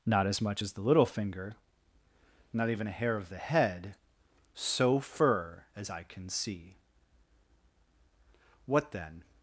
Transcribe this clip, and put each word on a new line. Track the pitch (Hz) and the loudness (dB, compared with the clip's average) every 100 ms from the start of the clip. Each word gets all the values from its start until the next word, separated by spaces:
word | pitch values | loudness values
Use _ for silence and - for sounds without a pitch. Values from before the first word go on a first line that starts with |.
Not | - 104 98 | 4 4 4
as | 101 | 0
much | 107 101 | -2 -4
as | 101 | -6
the | - | -4
little | 107 156 | 4 6
finger; | 123 - 104 92 98 117 _ _ _ _ _ _ _ _ _ | 4 0 -6 -6 -12 -14 _ _ _ _ _ _ _ _ _
not | 117 113 | -2 0
even | 110 107 | 0 -4
a | |
hair | 92 120 110 | -2 0 0
of | 90 | -4
the | 92 | -10
head, | - 160 113 90 95 101 _ _ _ _ _ | 0 2 2 0 -12 -14 _ _ _ _ _
so | - - - 127 135 | -8 -6 2 2 2
fur | 135 - 147 104 85 85 _ | -2 2 4 4 -2 -14 _
as | - 101 | -12 -10
I | 85 | -10
can | 87 - 90 | -12 -14 -8
see." | - - 90 87 95 _ _ _ _ _ _ _ _ _ _ _ _ _ _ _ _ _ _ | -6 -6 -8 -14 -20 _ _ _ _ _ _ _ _ _ _ _ _ _ _ _ _ _ _
"What | - 147 147 | 2 2 2
then?" | 98 78 82 - _ | -10 -10 -14 -20 _